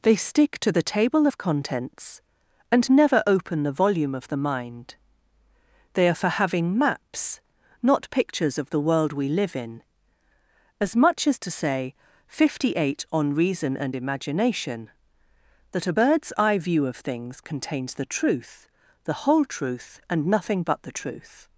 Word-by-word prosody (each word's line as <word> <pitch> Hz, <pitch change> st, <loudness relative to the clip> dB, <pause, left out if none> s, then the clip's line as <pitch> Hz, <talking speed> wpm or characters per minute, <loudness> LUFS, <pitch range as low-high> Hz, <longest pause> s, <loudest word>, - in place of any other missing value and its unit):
They 225 Hz, 0 st, +7 dB
stick 295 Hz, +7 st, +3 dB
to 215 Hz, -, +2 dB
the 170 Hz, -, +2 dB
table 245 Hz, -, +3 dB
of 285 Hz, -, +2 dB
contents, 145 Hz, -6 st, -3 dB, 0.5 s
and 240 Hz, +2 st, +4 dB
never 270 Hz, -3 st, +7 dB
open 175 Hz, -6 st, +1 dB
the 145 Hz, -2 st, -2 dB
volume 160 Hz, -7 st, +1 dB
of 130 Hz, -, -10 dB
the 150 Hz, -, -3 dB
mind. 125 Hz, -4 st, -5 dB, 1.0 s
They 180 Hz, -1 st, +5 dB
are 175 Hz, -, +3 dB
for 180 Hz, -, 0 dB
having 180 Hz, +1 st, 0 dB
maps, 290 Hz, -, -1 dB, 0.4 s
not 275 Hz, +3 st, +3 dB
pictures 175 Hz, -, -1 dB
of 150 Hz, -1 st, -5 dB
the 160 Hz, -3 st, -1 dB
world 155 Hz, 0 st, +2 dB
we 140 Hz, -1 st, -3 dB
live 190 Hz, +1 st, -1 dB
in: 115 Hz, -2 st, -9 dB, 1.0 s
as 205 Hz, +1 st, 0 dB
much 315 Hz, +5 st, +4 dB
as 280 Hz, -4 st, +4 dB
to 180 Hz, -, -4 dB
say 135 Hz, -5 st, -1 dB, 0.3 s
fifty 300 Hz, -3 st, +2 dB
eight 150 Hz, -, -2 dB
On 150 Hz, -3 st, 0 dB
Reason 165 Hz, -4 st, 0 dB
and 135 Hz, -1 st, -5 dB
Imagination. 140 Hz, -, -3 dB, 0.8 s
that 180 Hz, -1 st, -3 dB
a 180 Hz, -, -1 dB
bird's 280 Hz, -, +3 dB
eye 210 Hz, -1 st, +4 dB
view 165 Hz, -5 st, 0 dB
of 125 Hz, -, -7 dB
things 125 Hz, 0 st, -8 dB
contains 135 Hz, -3 st, -6 dB
the 135 Hz, -, -6 dB
truth, 315 Hz, -, -3 dB, 0.4 s
the -, -, -5 dB
whole 300 Hz, 0 st, +5 dB
truth, 125 Hz, -, -7 dB
and 165 Hz, -3 st, 0 dB
nothing 195 Hz, -2 st, 0 dB
but 150 Hz, -3 st, -2 dB
the -, -, -13 dB
truth. -, -, -10 dB
165 Hz, 160 wpm, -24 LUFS, 140-215 Hz, 1.0 s, They